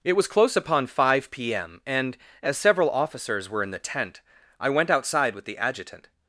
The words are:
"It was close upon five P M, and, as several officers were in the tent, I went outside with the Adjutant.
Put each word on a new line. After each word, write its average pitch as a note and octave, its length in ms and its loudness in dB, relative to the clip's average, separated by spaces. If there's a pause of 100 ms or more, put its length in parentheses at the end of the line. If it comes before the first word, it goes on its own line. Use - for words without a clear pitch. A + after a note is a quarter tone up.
"It F3+ 100 0
was G3 140 2
close A3+ 280 4
upon D3+ 320 2
five C3 420 2
P A#2 240 -6
M, F2 320 -6
and, C3 320 -2 (240)
as C#3 160 -2
several F#3 320 4
officers A2 600 -2
were G#2+ 120 -2
in G2 80 -2
the F#2+ 80 -8
tent, - 440 -8 (380)
I - 80 -2
went C#3+ 220 2
outside C#3 460 2
with G2+ 100 -14
the G#2 140 -12
Adjutant. A2 500 -6 (200)